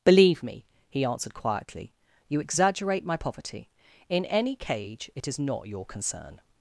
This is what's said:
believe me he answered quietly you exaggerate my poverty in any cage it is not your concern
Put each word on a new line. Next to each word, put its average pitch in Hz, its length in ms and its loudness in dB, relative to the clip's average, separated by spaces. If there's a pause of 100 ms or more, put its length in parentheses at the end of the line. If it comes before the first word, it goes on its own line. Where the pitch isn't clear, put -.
believe 185 380 8
me - 240 -12 (240)
he 135 160 -2
answered 120 280 -6
quietly - 580 -6 (360)
you 147 120 -2
exaggerate 190 680 0
my 165 120 -4
poverty - 520 -10 (420)
in 180 160 0
any 240 300 0
cage 110 600 -8
it - 120 -8
is 139 120 -6
not 135 280 -4
your 98 180 -8
concern - 560 -10 (200)